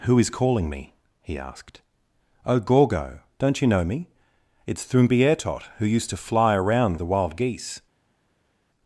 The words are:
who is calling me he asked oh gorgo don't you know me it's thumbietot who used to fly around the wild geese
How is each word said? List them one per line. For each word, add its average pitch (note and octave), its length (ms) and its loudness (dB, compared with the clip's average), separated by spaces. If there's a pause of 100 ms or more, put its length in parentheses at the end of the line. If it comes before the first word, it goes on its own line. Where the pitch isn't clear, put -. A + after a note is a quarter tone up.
who A#2+ 120 4
is A2+ 140 4
calling B2 360 -2
me C#2 280 -12 (260)
he D#2+ 160 -8
asked - 460 -16 (600)
oh B2 160 0
gorgo G#2 600 2 (180)
don't C3+ 240 -2
you C#3+ 60 2
know F#2+ 160 4
me B2 240 -4 (580)
it's - 200 -8
thumbietot B2 800 2 (160)
who A2 60 -2
used A2 260 0
to - 140 -10
fly A2+ 300 2
around G2 440 0
the E2+ 80 -6
wild F2+ 300 -2
geese - 440 -6 (1040)